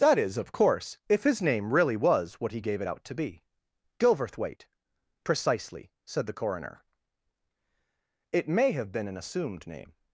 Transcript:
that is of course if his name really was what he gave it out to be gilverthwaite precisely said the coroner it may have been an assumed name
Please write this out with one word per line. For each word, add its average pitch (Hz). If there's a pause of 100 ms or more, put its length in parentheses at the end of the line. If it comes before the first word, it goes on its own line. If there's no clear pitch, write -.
that 294
is 98
of 107
course 131 (120)
if 208
his 269
name 113
really 143
was 107
what 107
he 113
gave 104
it 95
out 87
to 131
be 123 (520)
gilverthwaite 131 (560)
precisely - (100)
said 123
the 107
coroner 92 (1500)
it 175
may 226
have 113
been 107
an 95
assumed 101
name 71 (180)